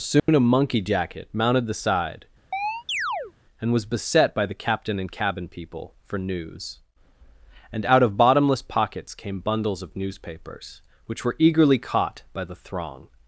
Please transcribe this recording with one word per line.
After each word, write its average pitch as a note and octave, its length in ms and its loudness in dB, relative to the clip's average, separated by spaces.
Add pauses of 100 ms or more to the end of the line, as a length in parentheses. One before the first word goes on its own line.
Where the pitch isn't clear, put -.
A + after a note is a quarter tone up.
Soon D3 300 4
a D3+ 60 6
monkey B2 420 4
jacket F#2 500 -2
mounted A#2+ 360 2
the G#2+ 80 -4
side, F2 500 -2 (1300)
and A#2 140 -2
was A#2 100 0
beset A#2 500 0
by G#2+ 120 0
the G2 80 -10
captain G#2+ 440 -4
and F#2+ 140 -6
cabin F#2 380 -4
people - 440 -14 (120)
for G2+ 140 -6
news. F2+ 640 -8 (920)
And A2 140 -4
out B2+ 160 6
of G#2 120 2
bottomless C3+ 460 4
pockets - 540 -4
came G2 260 -8
bundles G#2+ 400 -2
of F2+ 160 -10
newspapers, E2+ 840 -10 (240)
which - 180 -8
were B2 140 0
eagerly D#3 400 6
caught - 420 -2 (140)
by F#2+ 100 -4
the E2+ 100 -12
throng. D#2 540 -10 (180)